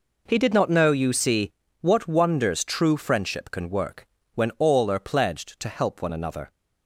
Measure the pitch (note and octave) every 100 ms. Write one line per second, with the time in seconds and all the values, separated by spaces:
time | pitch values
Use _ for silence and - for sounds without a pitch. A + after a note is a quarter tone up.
0 | _ _ - A#3 B3+ G#3 F3 E3+ D#3 C#3+
1 | C3 A#2+ C3 A2+ G2+ _ _ _ E3 A3
2 | E3+ D#3+ E3+ D#3 A2 E2 - - D#3+ D3+
3 | - A#2 F2+ - - - F2 G2 E2+ -
4 | _ _ _ - A2+ - D#3 C3+ G#2+ G2
5 | - C#3+ A2 D#2+ - - A2+ - A#2+ -
6 | F2+ E2 E2 D#2 C#2+ _ _ _